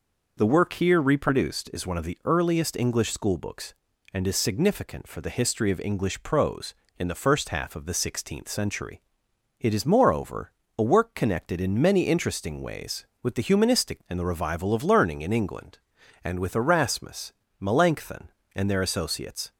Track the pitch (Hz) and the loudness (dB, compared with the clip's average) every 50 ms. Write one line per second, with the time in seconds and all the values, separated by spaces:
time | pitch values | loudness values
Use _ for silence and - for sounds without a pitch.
0 | _ _ _ _ _ _ _ - 107 107 135 170 175 - - - 175 175 180 170 | _ _ _ _ _ _ _ 2 4 4 6 4 4 2 0 0 4 4 4 4
1 | 139 135 143 143 - - 135 131 85 67 - - - - - 87 - 92 90 85 | 6 4 2 4 2 2 2 2 2 0 -4 -8 -10 -8 -10 -8 -6 -4 -4 -4
2 | 80 85 90 _ _ 120 160 175 175 175 170 165 160 - - - 120 123 117 117 | -4 -6 -8 _ _ 0 2 2 2 2 2 0 0 -2 -2 0 0 2 4 2
3 | 110 - - - - 104 90 73 - 50 - - - - _ _ _ _ _ _ | 2 2 -2 -2 0 0 0 0 -4 -10 -12 -12 -16 -16 _ _ _ _ _ _
4 | _ - - 95 92 98 90 - - - 95 110 170 208 - - - - - 69 | _ -6 -4 -2 -2 0 0 0 -2 -2 0 2 2 2 0 -2 -10 -12 -12 -16
5 | - - - 82 - 85 - - 123 - - - 117 101 95 - - 101 104 92 | -16 -14 -14 -10 -10 -6 -2 -2 -2 -2 0 0 0 0 0 0 -2 -4 -2 -2
6 | 95 95 - - _ - 156 147 110 69 50 50 - - - _ _ _ _ _ | -2 -4 -4 -6 _ 0 2 2 2 0 -2 -8 -12 -14 -16 _ _ _ _ _
7 | 90 90 82 - - 135 147 143 - - - 76 62 - - 80 71 85 87 - | -4 -4 -4 0 2 2 2 2 0 -4 -6 -6 -6 -6 -10 -12 -8 -6 -6 -4
8 | - 87 - - - - 78 65 - - - - 104 104 - - 64 50 - - | -4 -4 -6 -8 -10 -10 -12 -12 -10 -8 -4 -4 -2 -2 -4 -6 -10 -12 -12 -18
9 | _ _ _ _ _ _ _ _ _ _ _ _ - 117 104 107 - 139 196 254 | _ _ _ _ _ _ _ _ _ _ _ _ -2 -2 0 0 0 2 4 4
10 | 254 151 82 71 67 - 60 53 53 - _ _ _ _ _ - 110 117 156 220 | 4 4 2 0 -4 -8 -8 -10 -10 -12 _ _ _ _ _ -2 2 4 4 4
11 | - _ _ - - 113 90 78 _ - 95 85 92 92 98 113 147 185 202 185 | 4 _ _ -2 0 0 0 -2 _ -6 -4 -2 -2 0 2 4 4 4 4 4
12 | - 95 165 175 - 107 - - - 87 73 69 65 58 52 50 - - - - | 2 2 0 0 0 -2 -4 -4 -8 -8 -8 -8 -8 -10 -10 -10 -10 -10 -10 -12
13 | - _ _ _ - 123 - - 113 - 196 202 220 233 254 - - - - - | -12 _ _ _ -6 -4 -2 -2 2 2 4 4 6 4 4 2 0 -4 -8 -12
14 | _ _ 87 90 87 90 87 80 90 78 82 85 92 98 113 110 135 180 226 220 | _ _ -4 -2 -2 -2 -2 -2 -2 -2 -2 -2 0 -2 -2 0 2 2 4 4
15 | 135 87 76 71 76 87 110 120 104 - - - - - - _ _ _ _ _ | 4 2 -2 -6 -2 0 0 0 0 -2 -6 -10 -14 -16 -20 _ _ _ _ _
16 | - - _ _ _ 87 90 90 95 92 - 113 117 147 175 165 135 110 - - | -20 -20 _ _ _ -6 -4 -2 -4 -2 0 0 4 4 4 4 4 2 0 -6
17 | - - - - - - _ _ _ _ _ _ 95 98 110 147 175 175 151 - | -8 -12 -12 -14 -14 -14 _ _ _ _ _ _ -2 0 4 4 4 4 4 0
18 | - - - - - - _ _ _ _ _ - 98 101 98 95 95 - - 98 | -6 -12 -12 -12 -14 -18 _ _ _ _ _ -2 0 2 2 2 0 0 -2 -4
19 | 82 78 - - - - - - - - _ | -4 -4 -4 -6 -6 -10 -10 -10 -12 -10 _